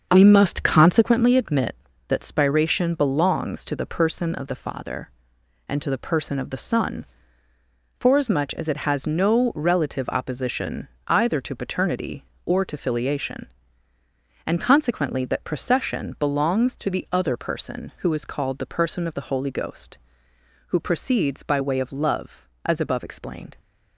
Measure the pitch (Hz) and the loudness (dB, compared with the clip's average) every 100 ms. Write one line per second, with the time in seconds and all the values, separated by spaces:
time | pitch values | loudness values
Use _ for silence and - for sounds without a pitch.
0 | _ 190 202 202 202 - - 165 165 - | _ 8 10 10 6 2 2 6 8 6
1 | 220 233 240 254 - 143 123 - _ _ | 4 4 6 4 2 0 0 -6 _ _
2 | _ 131 - - 143 151 156 - 170 165 | _ -4 -2 0 2 2 2 0 -2 2
3 | 143 139 185 151 - 90 - 127 131 - | 2 4 2 0 -4 -8 -6 -6 -6 0
4 | 160 - 165 165 139 127 - - - 64 | 0 0 -4 -4 -6 -8 -8 -8 -8 -10
5 | - _ _ _ _ _ - 143 147 135 | -10 _ _ _ _ _ -6 -4 -2 -6
6 | - 160 - 139 135 135 - 226 185 - | -2 -2 -2 -6 -4 -8 -2 0 0 -6
7 | - _ _ _ _ _ _ _ _ _ | -14 _ _ _ _ _ _ _ _ _
8 | 247 277 269 160 143 - 156 143 151 143 | 2 4 2 0 0 -4 -4 -2 -2 -2
9 | 160 156 202 226 254 156 160 180 151 - | -2 0 2 2 0 0 0 2 0 -2
10 | 123 127 - 127 127 - - 69 - _ | -2 -4 -4 -4 -4 -4 -6 -6 -10 _
11 | - 175 233 147 - 135 127 - 185 127 | -2 0 2 -2 -4 -8 -6 -2 -2 -2
12 | 73 135 - _ - 185 190 143 135 120 | -6 -10 -14 _ -2 0 0 -4 -2 -2
13 | 127 143 - - - _ _ _ _ _ | -2 -2 -6 -10 -14 _ _ _ _ _
14 | _ _ _ _ - 170 - 294 277 - | _ _ _ _ -4 -2 4 4 2 -2
15 | 143 131 127 - - 151 - 262 - 76 | -4 -2 -2 -4 -4 -8 0 -2 0 -6
16 | 87 - 147 143 151 202 247 - 196 180 | -6 -4 -2 0 0 2 0 -2 -6 -6
17 | - 185 180 120 - - - - 71 - | -2 -2 -2 -4 -6 -8 -8 -10 -10 -4
18 | 175 151 - - 135 135 135 - 170 - | -2 -2 -6 -6 -4 -4 -6 -2 -2 -2
19 | 170 156 - 135 139 - - - - - | -6 -6 -4 -4 -2 -4 -6 -10 -20 -20
20 | _ _ _ _ _ _ _ 170 - 170 | _ _ _ _ _ _ _ -4 -2 -4
21 | - 247 143 139 - 139 139 131 131 139 | 0 0 0 -4 -2 -2 0 -2 -2 -2
22 | 151 120 - - _ _ - 165 147 127 | -2 -2 -6 -20 _ _ -4 -2 0 -2
23 | - - - - - - _ _ _ | -4 -12 -12 -12 -14 -20 _ _ _